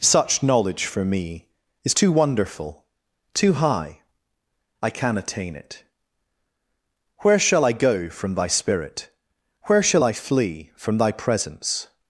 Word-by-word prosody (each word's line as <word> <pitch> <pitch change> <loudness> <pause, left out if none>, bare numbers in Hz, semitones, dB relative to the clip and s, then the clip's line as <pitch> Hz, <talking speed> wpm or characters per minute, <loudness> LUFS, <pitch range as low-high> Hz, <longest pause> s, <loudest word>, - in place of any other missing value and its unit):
Such - - +5
knowledge 120 -9 +1
for 100 -2 -4
me 90 -4 -5 0.4
is - - +2
too 200 - +4
wonderful! 130 - -1 0.5
Too 200 -2 +4
high, 80 - -2 0.8
I - - -1
can 120 -4 -3
attain 95 -5 -7
it. - - -17 1.3
Where 205 0 +5
shall 200 -5 +4
I 120 - +4
go 115 -8 0
from 95 +3 -7
thy 90 - -1
spirit, 90 +1 -2 0.5
Where 210 0 +4
shall 190 -5 +4
I 120 - +2
flee 100 - -3
from 110 -1 -3
thy 110 -2 +2
presence? 110 - -3
110 Hz, 135 wpm, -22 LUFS, 90-150 Hz, 1.3 s, Such